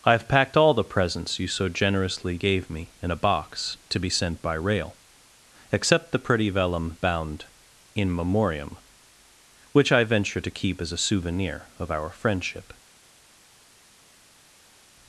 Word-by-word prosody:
I 115 - +7
have 115 - +1
packed 135 +1 +4
all 155 0 +8
the - - +1
presents 85 -3 -1
you 90 - -4
so 95 +1 -1
generously 95 -1 -1
gave 95 -1 0
me 80 +1 -10
in - - -3
a - - -2
box, - - -1
to - - 0
be 90 +1 -3
sent 90 -3 0
by 85 -1 -3
rail, 100 +6 -2 0.8
except 165 -1 +3
the 130 - +1
pretty 110 -5 +2
vellum 85 -3 -2
bound" 80 -5 -2 0.5
In 95 -4 0
Memoriam," 85 -4 -1 0.9
which 145 -1 +6
I 120 - +7
venture 110 -4 0
to - - -6
keep 95 -3 -3
as 85 0 -5
a - - -6
souvenir 90 -3 -2
of - - -7
our 75 +2 -4
friendship. 100 -7 -3
95 Hz, 145 wpm, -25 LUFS, 85-105 Hz, 0.9 s, all